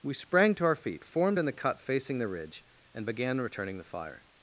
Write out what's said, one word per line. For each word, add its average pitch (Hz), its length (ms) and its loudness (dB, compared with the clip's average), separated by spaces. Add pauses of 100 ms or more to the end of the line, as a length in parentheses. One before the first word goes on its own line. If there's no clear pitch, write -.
We 143 120 -2
sprang 196 400 4
to 170 100 0
our 160 100 4
feet, - 300 -6
formed 190 340 2
in 165 80 2
the 135 80 0
cut - 280 -2
facing 135 380 -2
the 117 80 0
ridge, 82 380 -8 (280)
and 110 120 -6
began 123 360 -2
returning 98 360 -4
the 92 60 -12
fire. 80 400 -10 (200)